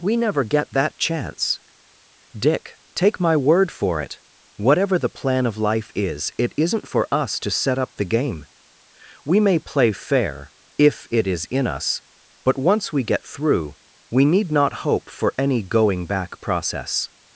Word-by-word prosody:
We 210 +6 +1
never 215 -11 +1
get 150 +6 -1
that 135 +3 +1
chance, 165 -4 -1 0.8
Dick, - - -1 0.2
take 200 +2 +2
my 165 -3 +3
word 165 +6 +4
for 85 -4 -2
it! - - -9 0.4
Whatever 180 - +3
the - - -1
plan 130 -1 -1
of 110 -3 -3
life 110 0 -1
is, 85 -7 -2
it 120 0 0
isn't 170 +9 0
for - - 0
us 145 -5 0
to 105 - -3
set 130 +6 +1
up 130 -1 -4
the 105 - -1
game! 115 - -2 0.8
We 175 +8 +3
may 195 -5 +4
play 130 -7 +2
fair, 100 - -2 0.3
if 150 0 +4
it 115 -4 +2
is 85 -4 -1
in 130 0 +1
us, - - -2 0.4
but 130 +1 +2
once 195 +9 +2
we 140 -4 0
get - - -1
through, 85 - -1 0.3
we 130 +4 +4
need 180 +3 +3
not 145 -2 +2
hope - - -1
for - - -2
any 135 -3 +1
going 100 -3 +1
back 95 -3 -4
process. - - -2
135 Hz, 170 wpm, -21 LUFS, 110-160 Hz, 0.8 s, word